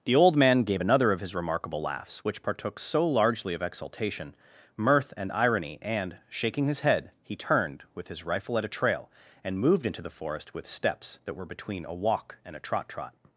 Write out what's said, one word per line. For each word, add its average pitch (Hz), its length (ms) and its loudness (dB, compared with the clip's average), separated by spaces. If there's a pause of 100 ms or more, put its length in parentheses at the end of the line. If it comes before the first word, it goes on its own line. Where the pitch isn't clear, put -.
The 127 120 2
old 165 200 8
man 127 280 8
gave 95 180 2
another 113 320 6
of 95 80 2
his 92 160 -8
remarkable 82 460 -2
laughs, 71 420 -8
which - 180 -4
partook 104 380 -6
so 160 260 0
largely 113 480 2
of 82 80 -4
exultation, 90 720 -6 (440)
mirth, 135 400 2
and 95 160 -6
irony, 101 480 0
and, 101 380 -4 (100)
shaking 135 380 -2
his 143 140 -2
head, 113 300 0 (120)
he - 120 -8
turned, 90 460 0 (140)
with - 120 -10
his 82 160 -12
rifle 98 360 -2
at 107 60 -2
a - 80 -8
trail, 107 360 -2 (340)
and 95 140 -4
moved 139 300 2
into 87 160 -6
the 87 80 -8
forest 78 420 -8
with - 140 -8
steps - 580 -4
that 82 100 -6
were 90 100 -10
between 87 380 -8
a 85 120 -8
walk 101 500 -2
and 82 100 -14
a 71 40 -12
trot - 280 -4
trot. - 280 -12 (220)